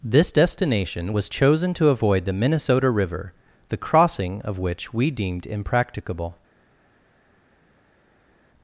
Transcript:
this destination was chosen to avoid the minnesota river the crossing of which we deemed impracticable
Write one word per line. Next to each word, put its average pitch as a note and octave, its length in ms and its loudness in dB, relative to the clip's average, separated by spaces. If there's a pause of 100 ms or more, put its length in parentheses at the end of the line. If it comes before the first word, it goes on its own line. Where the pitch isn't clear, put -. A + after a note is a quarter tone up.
this A#2+ 280 4
destination G#2+ 800 0
was G#2 180 -2
chosen D#3+ 460 2
to D3+ 140 2
avoid G2+ 380 2
the F#2+ 80 -2
minnesota B2+ 580 2
river F#2 420 -2 (360)
the A2+ 80 -4
crossing G#2 680 0
of G2+ 140 -6
which F2+ 340 -4
we B2 160 0
deemed F#2+ 380 -4
impracticable G2 880 -4 (2250)